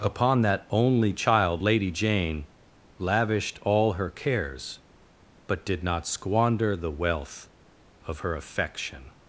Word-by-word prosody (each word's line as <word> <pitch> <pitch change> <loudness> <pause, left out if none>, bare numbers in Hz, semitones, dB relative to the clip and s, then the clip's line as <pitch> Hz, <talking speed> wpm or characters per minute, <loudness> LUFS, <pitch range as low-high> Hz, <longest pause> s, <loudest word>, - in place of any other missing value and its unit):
Upon 120 +5 +2
that 100 -3 +2
only 115 -1 +4
child 95 -7 +3
Lady 105 -3 +2
Jane 85 -6 -1 0.5
lavished 105 +3 0
all 105 +1 +3
her 95 -1 -4
cares, 90 - -4 0.7
but - - -4
did 90 -2 -3
not 85 -1 -2
squander 110 0 +1
the 85 -1 -5
wealth 80 -1 -4 0.6
of - - -7
her - - -3
affection. - - -6
100 Hz, 125 wpm, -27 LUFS, 85-110 Hz, 0.7 s, only